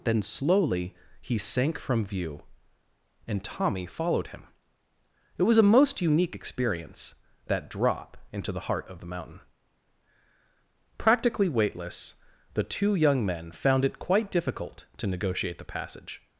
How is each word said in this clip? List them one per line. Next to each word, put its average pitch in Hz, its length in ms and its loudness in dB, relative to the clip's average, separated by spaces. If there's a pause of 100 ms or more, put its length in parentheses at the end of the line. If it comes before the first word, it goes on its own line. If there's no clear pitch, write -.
Then 113 180 2
slowly 135 720 0 (240)
he - 180 -2
sank 135 400 0
from 117 260 0
view, 87 420 -6 (800)
and 101 160 -2
Tommy 104 420 -2
followed 143 420 -2
him. - 200 -16 (880)
It 170 60 2
was 220 140 6
a 220 60 8
most 233 380 6
unique 170 340 2
experience, - 800 -4 (320)
that 90 220 -2
drop 98 480 -2 (140)
into 98 200 -4
the 92 100 -6
heart - 280 -4
of 90 120 -14
the 87 60 -12
mountain. 87 340 -10 (1600)
Practically 233 500 4
weightless, 107 680 0 (380)
the 107 100 0
two 202 300 0
young 143 300 4
men 82 280 -2
found 131 320 2
it 135 140 -2
quite 202 340 0
difficult - 540 -4 (120)
to - 80 -4
negotiate 92 520 -2
the - 60 -14
passage. - 640 -10 (120)